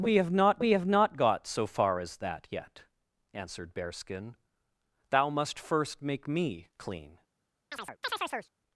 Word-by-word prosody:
"We 220 +1 +4
have 185 -4 +4
not 195 +4 +5
we 235 -2 +3
have 195 -3 +4
not 205 +2 +5
got - - +2
so - - -1
far 95 -2 +1
as 90 -2 -9
that - - -7
yet," - - -11 0.5
answered 85 0 -11
Bearskin, 95 +6 -9 0.7
"thou 135 +1 +5
must 145 0 -2
first 155 -1 -1
make 140 -1 -5
me 145 - -2
clean." 85 -3 -12
145 Hz, 135 wpm, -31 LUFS, -, 0.7 s, not